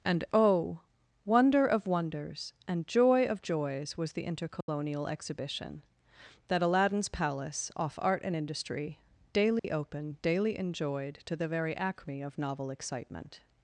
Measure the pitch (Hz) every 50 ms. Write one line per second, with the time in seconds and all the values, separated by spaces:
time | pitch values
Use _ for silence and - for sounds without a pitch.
0 | _ 196 175 165 - - - 220 220 208 190 175 - - 175 165 _ _ _ _
1 | _ _ _ _ _ 202 220 240 254 277 269 285 269 - - 214 - 185 180 175
2 | 170 160 156 147 147 151 151 - - - _ _ _ - 180 170 160 - - 233
3 | 247 254 254 254 254 226 220 190 - - 170 156 147 139 135 135 147 - - -
4 | 165 156 - 165 - 180 165 - 170 160 - - - - 151 147 147 151 147 143
5 | 147 - 156 - - - 151 - 131 135 - - - - - 151 - _ _ _
6 | _ _ _ - - - - _ _ - 185 175 175 170 180 185 196 202 196 208
7 | 202 - - - 165 147 139 135 139 151 147 - - - - - 170 147 - -
8 | - 190 190 - - 190 175 160 151 147 156 - - - - 143 147 156 151 _
9 | _ _ _ _ - _ _ 208 208 226 226 226 - - - 151 147 _ - 147
10 | 151 151 147 - - 165 165 185 208 220 - - 190 180 165 - 160 143 139 139
11 | 139 143 143 - - - 170 156 165 156 165 165 160 160 156 - 190 190 190 -
12 | - - 139 139 139 143 - - 147 139 139 143 139 135 135 - - - 139 123
13 | - _ - 82 - 147 - - _ _ _ _